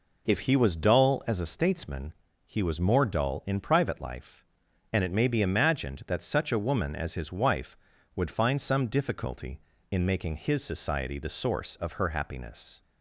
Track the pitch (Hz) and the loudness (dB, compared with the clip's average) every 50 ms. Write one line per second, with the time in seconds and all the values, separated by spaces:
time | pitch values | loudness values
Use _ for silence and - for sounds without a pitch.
0 | _ _ _ _ _ - 104 - - - 131 135 123 101 85 82 78 104 113 131 | _ _ _ _ _ 0 0 2 4 2 4 6 6 4 2 4 4 6 8 8
1 | 131 135 139 - - - 110 90 85 - - - 160 185 190 - - - 69 67 | 6 6 2 0 -2 -2 -2 0 -2 -4 0 0 0 0 0 -2 -6 -8 -8 -8
2 | 67 76 - _ _ _ _ _ _ _ - 110 95 85 78 80 90 92 113 135 | -8 -10 -12 _ _ _ _ _ _ _ -4 0 0 0 0 2 2 4 4 4
3 | 143 104 87 78 71 67 67 - - 98 98 98 - - 156 175 175 - 80 - | 4 2 2 0 0 0 -2 -4 -4 -4 -4 -4 0 2 2 4 4 2 -2 -6
4 | 69 64 62 62 - - - - _ _ _ _ _ _ _ _ _ _ - 107 | -6 -8 -8 -10 -12 -16 -20 -20 _ _ _ _ _ _ _ _ _ _ 0 0
5 | 92 90 90 107 120 127 120 110 101 92 95 107 131 160 160 - - 69 69 - | 2 2 2 2 2 2 2 2 2 2 2 2 2 2 0 -2 -4 -8 -8 -10
6 | - - 90 85 - - - 147 156 - 123 107 101 120 143 117 80 71 78 73 | -4 -4 -4 -2 -2 0 -2 0 0 0 -2 -2 0 0 0 0 0 -2 -2 -4
7 | 80 80 - - 82 - 90 92 117 135 101 65 - - - _ _ _ _ _ | -4 -4 -4 -4 -6 -6 -4 0 0 0 0 0 -4 -10 -16 _ _ _ _ _
8 | _ _ _ 101 90 82 - - 113 120 139 143 - - 135 135 131 110 107 139 | _ _ _ -4 -4 -2 0 0 0 2 2 0 0 0 0 0 0 0 0 -2
9 | 139 - - - - 64 64 - - 64 67 - - _ _ _ _ _ - 92 | -2 -2 -6 -4 -6 -6 -6 -8 -8 -10 -10 -12 -16 _ _ _ _ _ 0 0
10 | 87 92 95 90 - 85 78 76 - - 147 143 - - 82 - - - 73 71 | 2 2 0 0 -2 -4 -6 -4 -2 -2 -2 -2 -2 -4 -4 -2 -2 -2 -2 -2
11 | 65 65 71 69 71 73 - - - 127 98 65 - - - - 87 82 - - | -2 -4 -6 -6 -6 -6 -6 -2 -2 -2 -2 -2 -4 -8 -8 -6 -6 -6 -2 -2
12 | 98 85 76 76 73 - 71 64 60 57 50 - - - - - _ _ _ _ | -2 -2 0 -4 -4 -4 -8 -10 -10 -10 -12 -12 -14 -14 -14 -18 _ _ _ _